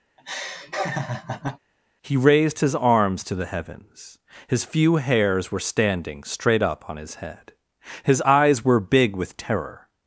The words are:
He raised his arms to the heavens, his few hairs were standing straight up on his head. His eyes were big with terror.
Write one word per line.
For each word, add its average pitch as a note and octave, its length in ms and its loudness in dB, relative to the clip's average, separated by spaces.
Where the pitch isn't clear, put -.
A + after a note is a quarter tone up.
He C#3 140 -2
raised D3 440 4
his C#3+ 140 2
arms A2+ 500 2
to - 100 -6
the F2+ 120 -4
heavens, - 720 -12
his B2 160 0
few D#3+ 320 2
hairs G#2+ 560 0
were F#2+ 80 -4
standing F2 640 -2
straight A2+ 380 0
up E2 260 -4
on D#2+ 80 -10
his D2+ 200 -14
head. - 360 -14
His C3 180 2
eyes C#3 440 4
were B2 160 4
big G#2+ 360 2
with F2+ 200 -6
terror. D#2 520 -6